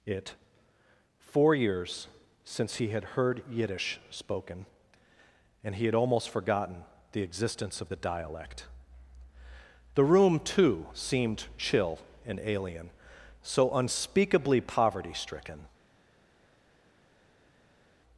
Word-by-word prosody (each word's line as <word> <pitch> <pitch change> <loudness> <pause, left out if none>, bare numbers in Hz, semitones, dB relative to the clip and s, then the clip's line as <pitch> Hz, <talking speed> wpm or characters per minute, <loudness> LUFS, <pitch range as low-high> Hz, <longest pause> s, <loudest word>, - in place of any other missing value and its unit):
It 95 -2 -6 0.9
four 150 +2 +5
years 95 -9 -2 0.4
since 110 -4 -4
he 120 -3 -2
had 110 0 -3
heard 125 -2 -1
Yiddish 110 -6 -3
spoken, 90 +3 -8 1.0
and 105 -2 -6
he 115 +4 -1
had 115 0 +2
almost 120 0 +2
forgotten 95 -4 -2 0.3
the 105 - -3
existence 100 +2 -4
of - - -9
the - - -7
dialect 80 -6 -8 1.3
The 140 - +7
room, 175 +1 +7
too, 195 - +3
seemed 120 -6 -1
chill - - +1 0.3
and - - -7
alien. 95 -5 -5 0.5
so 130 - +2
unspeakably 140 +2 +3
poverty 100 -8 0
stricken. - - -9
110 Hz, 100 wpm, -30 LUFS, 95-125 Hz, 1.3 s, The